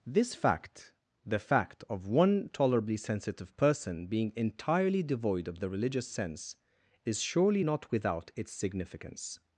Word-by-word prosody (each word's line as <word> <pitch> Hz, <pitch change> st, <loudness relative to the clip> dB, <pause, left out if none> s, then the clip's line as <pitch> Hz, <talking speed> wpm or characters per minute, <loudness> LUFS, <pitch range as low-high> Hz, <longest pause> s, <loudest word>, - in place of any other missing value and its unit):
This 235 Hz, +4 st, +2 dB
fact, -, -, -1 dB, 0.3 s
the -, -, 0 dB
fact -, -, +1 dB
of 95 Hz, -1 st, -6 dB
one 185 Hz, -, +5 dB
tolerably 120 Hz, -6 st, +3 dB
sensitive 100 Hz, -3 st, -6 dB
person 100 Hz, -, +2 dB
being 110 Hz, +1 st, -1 dB
entirely 170 Hz, -, +1 dB
devoid 115 Hz, -, -1 dB
of 85 Hz, -1 st, -8 dB
the 95 Hz, -, -3 dB
religious 125 Hz, +6 st, -2 dB
sense, 105 Hz, -11 st, -6 dB, 0.5 s
is 110 Hz, -1 st, -1 dB
surely 190 Hz, -, +4 dB
not 150 Hz, -4 st, -1 dB
without 85 Hz, -7 st, -1 dB
its -, -, -7 dB
significance. 95 Hz, -2 st, -7 dB
115 Hz, 140 wpm, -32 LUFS, 95-150 Hz, 0.5 s, one